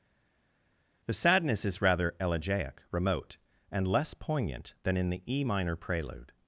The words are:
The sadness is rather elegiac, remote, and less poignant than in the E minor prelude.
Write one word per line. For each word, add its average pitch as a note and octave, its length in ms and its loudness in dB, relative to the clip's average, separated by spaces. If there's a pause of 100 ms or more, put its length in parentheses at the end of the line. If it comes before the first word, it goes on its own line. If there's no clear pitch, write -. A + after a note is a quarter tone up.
(1040)
The A2 80 -2
sadness E3+ 520 2
is G2 160 -2
rather F2+ 400 4
elegiac, F2 680 -2
remote, F2 480 -2 (320)
and F#2+ 160 0
less B2 260 0
poignant G#2 680 -6
than F#2 160 2
in F2+ 100 2
the F2+ 160 -2
E C#3 180 -2
minor F#2+ 360 0
prelude. B1+ 560 -6 (160)